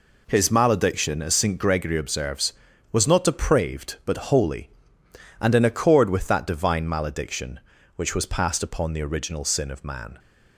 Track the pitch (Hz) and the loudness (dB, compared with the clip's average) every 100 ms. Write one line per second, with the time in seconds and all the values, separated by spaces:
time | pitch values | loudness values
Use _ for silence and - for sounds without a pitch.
0 | _ _ - 110 92 113 120 101 92 - | _ _ 0 0 4 4 4 4 2 0
1 | - 76 80 - 110 90 101 92 85 80 | -4 -4 -2 0 0 0 0 0 0 -4
2 | 71 76 71 69 - - _ _ _ 117 | -2 -6 -6 -4 -6 -6 _ _ _ 0
3 | 110 175 180 139 - 143 76 67 - - | 4 4 4 0 2 2 2 -6 -12 -10
4 | - 90 - 135 85 62 - - _ _ | -6 -6 2 2 2 -4 -12 -20 _ _
5 | _ - - - 113 117 117 - 170 151 | _ -20 -20 -2 2 4 2 2 6 6
6 | 107 92 - 95 - 78 90 82 82 78 | 6 0 0 -2 0 -2 0 0 -2 -4
7 | 76 76 65 - 64 65 _ _ _ - | -4 -6 -8 -8 -10 -12 _ _ _ -8
8 | 85 95 - - 87 - - - 80 78 | -4 -4 -4 -2 -2 -2 -6 -4 -4 -4
9 | 73 78 - 78 71 - 71 65 71 65 | -4 -4 -4 -6 -4 -4 -6 -10 -10 -12
10 | 53 - _ _ _ | -12 -18 _ _ _